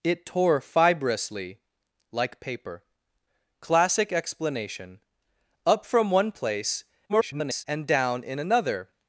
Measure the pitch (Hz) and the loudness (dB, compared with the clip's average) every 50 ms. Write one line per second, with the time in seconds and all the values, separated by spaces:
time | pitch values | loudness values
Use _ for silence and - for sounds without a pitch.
0 | - 165 175 175 _ - - 180 180 175 156 135 - - - 165 165 175 175 156 | -2 -2 -4 -4 _ -6 -2 0 2 4 2 2 0 0 2 4 6 6 4 2
1 | 135 127 113 104 - - 107 101 92 90 98 _ _ _ _ _ _ _ _ _ | 0 -2 -2 -2 -4 -8 -6 -8 -8 -8 -12 _ _ _ _ _ _ _ _ _
2 | _ _ - 117 123 123 - _ - 139 123 - _ 95 85 87 _ _ _ _ | _ _ -4 -4 -4 -4 -4 _ -10 -10 -10 -8 _ -12 -12 -12 _ _ _ _
3 | _ _ _ _ _ _ _ _ _ _ _ _ - - 165 165 175 185 - - | _ _ _ _ _ _ _ _ _ _ _ _ -4 2 4 4 4 4 2 0
4 | 208 - 180 170 - - - _ 160 156 139 120 107 98 - - 95 90 92 98 | 0 0 -2 -2 -2 -4 -8 _ -4 -4 -4 -4 -6 -8 -10 -12 -14 -16 -16 -20
5 | _ _ _ _ _ _ _ _ _ _ _ _ _ 165 208 214 - - - 233 | _ _ _ _ _ _ _ _ _ _ _ _ _ 2 2 2 2 2 2 2
6 | 220 202 185 185 202 220 - - 131 113 107 104 110 - - - - _ _ _ | 4 4 2 2 2 2 -4 -4 -4 -2 -2 -2 -4 -6 -6 -8 -10 _ _ _
7 | _ _ 202 220 - - 143 147 156 135 - - - - 151 156 156 139 156 135 | _ _ 0 0 2 0 -4 -6 -6 -6 -6 -8 -6 -6 -6 -6 0 0 2 2
8 | 131 127 120 127 - 113 135 143 151 180 226 240 185 135 107 92 95 _ _ _ | 2 0 -2 -4 -6 -8 -8 -8 -2 0 0 0 0 0 -4 -4 -8 _ _ _
9 | _ | _